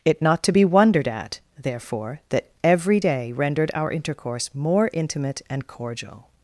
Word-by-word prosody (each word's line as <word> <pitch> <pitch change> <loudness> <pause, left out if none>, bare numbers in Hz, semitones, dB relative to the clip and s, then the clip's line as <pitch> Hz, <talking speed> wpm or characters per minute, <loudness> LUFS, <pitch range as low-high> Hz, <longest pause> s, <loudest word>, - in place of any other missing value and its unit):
It 160 -1 +2
not 160 +1 +3
to 200 - +4
be 195 +1 +6
wondered 195 -6 +6
at, 110 -2 -7 0.2
therefore, 120 +1 -7
that - - -1 0.2
every 180 +5 +4
day 135 -12 -1
rendered 145 +4 0
our 155 0 -2
intercourse 145 -7 -5
more 175 +10 +1
intimate 150 -4 -4
and 135 0 -6
cordial. 120 -1 -11
155 Hz, 160 wpm, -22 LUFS, 130-170 Hz, 0.2 s, be